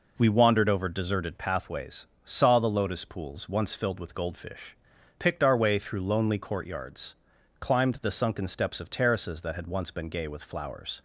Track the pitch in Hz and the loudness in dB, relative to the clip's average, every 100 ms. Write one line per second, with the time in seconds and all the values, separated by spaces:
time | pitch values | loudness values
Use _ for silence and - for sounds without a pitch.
0 | _ - 113 104 117 110 104 98 90 85 | _ 4 4 8 6 6 4 2 0 -4
1 | 90 98 82 80 - 92 - 76 65 - | -2 -2 -2 -6 -2 -2 -2 -8 -8 -12
2 | - _ - - 131 123 110 104 98 90 | -14 _ -6 2 6 6 4 0 -2 -4
3 | - 92 73 76 - 101 107 - 101 92 | -8 -8 -8 -10 -4 -2 -2 -2 -4 -4
4 | 87 - 90 82 - - - - _ _ | -8 -6 -6 -6 -14 -14 -16 -20 _ _
5 | _ _ 175 165 139 123 110 104 - 104 | _ _ -2 2 4 4 4 2 0 -4
6 | 92 107 110 104 - 98 87 80 65 - | 0 2 2 0 -2 -6 -4 -8 -8 -10
7 | - - _ _ _ _ - 127 131 - | -12 -12 _ _ _ _ 0 2 2 0
8 | 104 - 117 104 95 - 98 - 85 - | -2 0 0 0 -4 -2 -2 -2 -8 0
9 | 123 113 - 82 82 82 85 95 87 - | 2 2 -2 -4 -6 -6 -4 -4 -4 -6
10 | 82 85 78 73 - 80 71 - - - | -6 -6 -6 -8 -10 -10 -8 -10 -12 -10